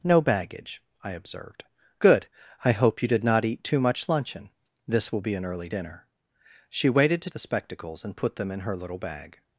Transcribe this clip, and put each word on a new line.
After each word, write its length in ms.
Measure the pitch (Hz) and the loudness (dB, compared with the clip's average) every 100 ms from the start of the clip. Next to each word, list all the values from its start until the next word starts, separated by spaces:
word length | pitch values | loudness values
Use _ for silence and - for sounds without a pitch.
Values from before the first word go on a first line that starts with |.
"No 160 | 175 170 | 6 4
baggage?" 640 | 143 101 87 - - - _ _ | 4 0 -2 -12 -14 -18 _ _
I 80 | 101 | -10
observed. 520 | 90 - - - - - _ _ _ | -10 -10 -12 -14 -20 -20 _ _ _
"Good! 260 | 196 117 - _ - - | 6 6 2 _ -20 0
I 60 | 127 | 2
hope 320 | 113 120 - | 6 4 4
you 40 | 117 | 0
did 160 | 117 | 2
not 220 | 117 110 | 4 2
eat 180 | 113 - | 2 -4
too 160 | - 143 | -2 0
much 300 | 127 - - | 0 -2 -2
luncheon. 400 | 156 131 87 - _ _ _ - | -2 -2 -12 -16 _ _ _ -2
This 240 | 117 - | -2 0
will 100 | 107 | -4
be 140 | 107 | -4
an 100 | 98 | -4
early 240 | 90 90 87 | -6 -8 -6
dinner." 400 | 104 85 90 _ _ _ _ _ - _ | -8 -8 -14 _ _ _ _ _ -20 _
She 180 | - 139 | 0 2
waited 320 | 127 147 170 | 4 2 0
to 80 | - | -4
the 100 | - | -10
spectacles 680 | - 107 - 90 85 80 104 | -4 -6 -6 -12 -10 -10 -10
and 100 | - | -4
put 200 | 120 - | -6 -4
them 140 | 98 | -6
in 100 | 95 | -6
her 160 | 92 95 | -6 -8
little 200 | 90 90 | -8 -8
bag. 440 | 90 73 76 - _ | -8 -10 -16 -20 _